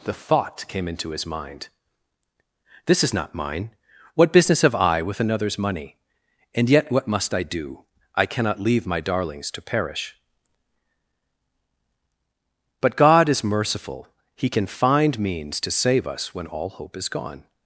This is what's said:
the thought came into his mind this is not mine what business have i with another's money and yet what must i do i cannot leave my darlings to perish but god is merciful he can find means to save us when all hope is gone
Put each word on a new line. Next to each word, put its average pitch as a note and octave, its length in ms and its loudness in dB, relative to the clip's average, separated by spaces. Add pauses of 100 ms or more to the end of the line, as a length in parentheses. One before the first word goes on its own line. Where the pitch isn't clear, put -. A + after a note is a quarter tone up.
the G#2+ 100 -6
thought - 540 -2
came F#2 200 -4
into E2 240 -8
his D#2 140 -8
mind D2+ 440 -10 (1160)
this F3 160 4
is C#3+ 100 -2
not F2 220 -6
mine D#2+ 340 -6 (460)
what D#3+ 180 4
business F3 300 6
have C#3+ 100 4
i E2+ 300 2
with G2+ 160 -6
another's G#2+ 400 -2
money F#2 380 -6 (580)
and A#2+ 140 2
yet D3 220 4
what B2+ 160 0
must G#2 280 -2
i F#2 80 -2
do D2+ 400 -8 (320)
i G2 100 4
cannot G#2+ 340 -2
leave A2 280 0
my F2 120 -2
darlings D#2+ 520 -4
to - 100 -14
perish - 540 -6 (2750)
but A#2+ 140 2
god D#3 340 8
is C3+ 140 2
merciful G#2 640 -4 (280)
he B2+ 140 -2
can G#2+ 160 0
find C#3 540 2
means E2+ 420 -4
to F2+ 100 -6
save B2+ 360 0
us - 260 -8
when F2 140 -8
all D#2+ 220 -6
hope - 280 -14
is - 100 -8
gone - 360 -8 (220)